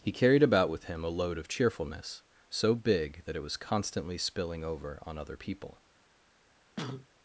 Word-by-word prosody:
He 105 - -2
carried 130 +6 +7
about 95 -11 +7
with 80 - -6
him 85 -2 -7
a 85 - -1
load 85 0 -2
of 80 - -8
cheerfulness - - -1 0.3
so 110 +1 +3
big 85 - +1
that - - -7
it - - -5
was - - -4
constantly 90 0 -3
spilling 85 0 -2
over 75 -3 -7
on 80 -2 -10
other 75 - -10
people. - - -10
85 Hz, 165 wpm, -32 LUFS, 80-105 Hz, 0.3 s, carried